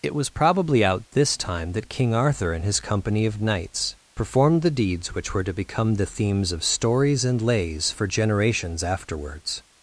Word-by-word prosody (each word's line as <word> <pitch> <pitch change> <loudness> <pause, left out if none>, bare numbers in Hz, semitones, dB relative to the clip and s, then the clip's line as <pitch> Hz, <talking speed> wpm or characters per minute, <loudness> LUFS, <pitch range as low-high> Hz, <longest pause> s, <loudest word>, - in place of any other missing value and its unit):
It - - -3
was 145 -2 -1
probably 160 - +3
out 95 +3 0
this 140 +1 +3
time 85 -1 -5
that 110 - -5
King 120 -4 0
Arthur 115 - +1
and 85 +2 -6
his 105 0 +2
company 105 +1 -1
of 105 -1 -5
Knights 105 -5 -2 0.2
performed 135 - +3
the 175 - +4
deeds 95 - -2
which 90 -1 -5
were 100 -3 -1
to 100 0 -4
become 110 +3 -1
the 100 -2 -1
themes 100 -4 -1
of 85 -2 -6
stories 130 +6 +3
and 125 -1 +1
lays 105 -10 0
for 105 - -3
generations 105 -4 0
afterwards. 80 -5 -5
105 Hz, 185 wpm, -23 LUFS, 90-125 Hz, 0.2 s, the